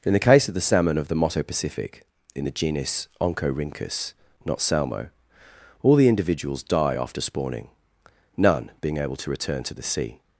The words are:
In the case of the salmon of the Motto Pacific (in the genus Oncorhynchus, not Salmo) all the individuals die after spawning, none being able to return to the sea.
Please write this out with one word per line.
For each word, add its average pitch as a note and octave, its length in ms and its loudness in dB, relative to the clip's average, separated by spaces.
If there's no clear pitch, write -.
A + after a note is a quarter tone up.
In F#2+ 100 2
the G2+ 60 4
case C3 280 6
of E2+ 80 -8
the F2+ 60 -2
salmon E2+ 360 2
of D2+ 120 -4
the D#2+ 120 0
Motto D#2 220 0
Pacific - 600 -8
(in C#2 140 -6
the C#2 80 -4
genus D2+ 560 -4
Oncorhynchus, D2 920 -4
not - 160 -4
Salmo) B1+ 480 -2
all C#3+ 140 8
the C#3 100 6
individuals E2 560 0
die D2+ 320 0
after B1 260 -6
spawning, B1+ 500 -6
none D#2+ 340 2
being D2+ 160 -2
able C#2 180 -4
to - 140 -10
return C2+ 340 -4
to - 100 -10
the - 100 -14
sea. A#1+ 360 -6